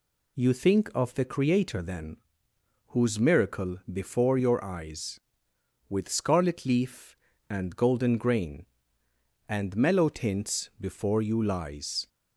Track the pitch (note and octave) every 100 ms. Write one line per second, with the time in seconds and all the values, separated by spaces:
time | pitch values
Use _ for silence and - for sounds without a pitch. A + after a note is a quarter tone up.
0 | _ _ _ - B2 B2+ F3+ G#3 G#3 -
1 | B2 - B2+ - C#3+ F#3+ F#3+ F#2+ F2 F2
2 | - D#2+ _ _ _ _ _ _ _ B2
3 | A#2+ G#2+ B2+ E3+ G2 - F#2 F2+ - F#2
4 | F2+ - B2 C3 B2 A#2+ G2 F2+ D#2+ D#2
5 | - - _ _ _ _ _ _ _ G2
6 | - - - D#3+ F3+ E3+ C3 B2 B2+ -
7 | - _ _ _ _ G2+ F#2 F2 B2 B2
8 | B2 A#2 B2 A#2 E2 D2+ - _ _ _
9 | _ _ _ _ - G#2 G2 G2+ C#3+ F#3+
10 | D#3 - A2+ F#2+ G#2 - - _ F#2+ -
11 | G#2 A2 G#2+ A2+ G#2+ F#2 D2+ D2 - -
12 | - _ _